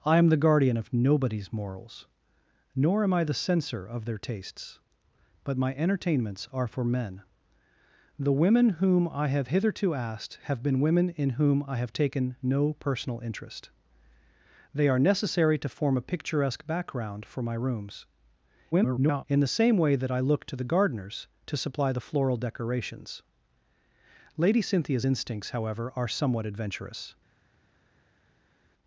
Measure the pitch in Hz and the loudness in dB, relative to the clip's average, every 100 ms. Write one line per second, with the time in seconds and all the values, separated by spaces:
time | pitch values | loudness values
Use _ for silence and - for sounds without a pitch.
0 | 151 165 170 156 156 151 131 117 - 120 | 4 6 6 6 6 6 4 2 0 2
1 | 127 147 127 107 95 107 101 95 104 - | 4 4 2 -2 -6 -6 -6 -10 -14 -20
2 | - _ _ _ _ _ _ 131 151 208 | -20 _ _ _ _ _ _ 0 2 2
3 | 202 180 156 143 - 175 - 107 95 120 | 2 2 0 -2 0 0 0 -8 -6 -8
4 | 110 107 - 107 - - - - _ _ | -6 -6 -6 -8 -10 -16 -20 -20 _ _
5 | _ _ _ _ - 131 131 131 170 196 | _ _ _ _ -6 -2 -2 0 -2 0
6 | 180 143 110 98 - 131 123 - 120 127 | 0 0 0 -6 -8 -6 -4 -2 -2 -2
7 | 110 92 _ _ _ _ _ _ _ _ | -4 -10 _ _ _ _ _ _ _ _
8 | _ - 139 139 175 233 240 160 190 180 | _ -4 0 4 4 6 4 4 2 2
9 | 165 139 147 143 131 175 214 - 190 143 | 0 -2 0 0 0 0 0 0 -2 -2
10 | 117 110 - - - 127 139 131 151 175 | -4 -8 -12 -14 -6 -4 0 2 4 4
11 | 180 165 139 123 147 139 143 123 120 - | 2 0 -2 2 2 2 -2 -6 -6 -2
12 | 143 135 127 123 127 139 147 151 143 127 | -2 0 -4 -2 -2 2 0 -2 -4 -4
13 | - 117 117 104 107 - - _ _ _ | -4 -6 -8 -8 -12 -16 -18 _ _ _
14 | _ _ _ _ _ - _ 139 143 127 | _ _ _ _ _ -20 _ 2 2 4
15 | 156 196 190 - 156 156 139 - 143 131 | 4 2 0 2 2 2 -2 -2 0 0
16 | - 170 - 151 139 - - 170 175 127 | -2 -6 -2 -2 -2 -4 -6 -6 -6 -8
17 | 110 104 - - 117 117 127 117 101 - | -8 -10 -10 -6 -4 -2 -2 -4 -6 -14
18 | - _ _ _ _ _ _ 170 131 127 | -20 _ _ _ _ _ _ 2 2 4
19 | 143 143 - 139 139 - 233 208 151 139 | 2 2 2 2 2 2 4 4 4 2
20 | 127 127 131 147 - 127 123 170 202 113 | 0 0 2 0 -2 -6 0 2 2 -2
21 | 95 - - _ - 147 147 139 135 123 | -8 -14 -16 _ -8 -6 -4 -2 -2 -2
22 | - 147 135 120 117 - 117 123 - 107 | -2 0 0 0 -4 -6 -4 -4 -4 -12
23 | 95 - _ _ _ _ _ _ _ _ | -14 -16 _ _ _ _ _ _ _ _
24 | _ _ - - 175 220 - 190 151 127 | _ _ -16 0 2 2 2 0 2 0
25 | 131 131 - 107 - 123 110 107 120 127 | 2 0 -2 -8 -6 -4 -4 -4 -6 -4
26 | 120 - 135 117 107 101 107 - 92 - | -4 -2 0 0 -4 -6 -6 -8 -12 -14
27 | - _ _ _ _ _ _ _ _ _ | -16 _ _ _ _ _ _ _ _ _
28 | _ _ _ _ _ _ _ _ | _ _ _ _ _ _ _ _